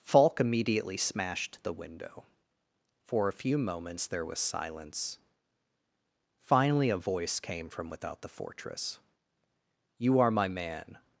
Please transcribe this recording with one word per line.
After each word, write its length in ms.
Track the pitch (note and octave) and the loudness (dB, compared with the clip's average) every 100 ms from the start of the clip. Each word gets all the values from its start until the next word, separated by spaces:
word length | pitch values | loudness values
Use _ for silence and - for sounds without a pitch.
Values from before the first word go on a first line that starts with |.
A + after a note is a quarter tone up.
Falk 380 | - C#3 D3+ - | 8 8 8 6
immediately 580 | B2 A#2 A2+ G#2+ F2+ F#2+ | 2 2 2 0 0 -4
smashed 640 | - G#2 F#2 F2 - - | -4 -2 -4 -4 -8 -8
the 80 | F2+ | -8
window. 520 | E2+ D#2+ D#2+ - - - _ _ _ _ _ _ _ | -8 -10 -12 -14 -16 -20 _ _ _ _ _ _ _
For 240 | - A#2 G2+ | -2 0 0
a 60 | |
few 240 | - C3 D3 | 0 0 0
moments 500 | A2 E2+ E2+ F2 - | 0 -4 -6 -6 -4
there 180 | F2+ | -4
was 140 | E2 E2 | -4 -4
silence. 800 | - - D#2+ D#2+ D2+ - - - _ _ _ _ _ _ _ _ _ _ _ _ | -4 -4 -6 -8 -10 -8 -8 -10 _ _ _ _ _ _ _ _ _ _ _ _
Finally 500 | - C3 C#3 C#3+ C3+ | 2 4 4 2 2
a 80 | F#2+ | 0
voice 420 | F#2 F#2 E2+ - | -2 -2 -2 -6
came 300 | - F2 E2 | -6 -8 -8
from 200 | - E2 | -8 -10
without 320 | D#2+ E2 D#2 | -8 -10 -10
the 60 | - | -14
fortress: 720 | - G1+ G1+ - - - - _ _ _ _ _ _ _ _ _ _ | -12 -12 -10 -12 -8 -10 -12 _ _ _ _ _ _ _ _ _ _
"You 220 | B2 C3 | 4 6
are 120 | A#2+ | 6
my 160 | A2 F#2+ | 4 0
man! 500 | F#2 E2+ D#2 - - _ _ | -2 -6 -8 -12 -20 _ _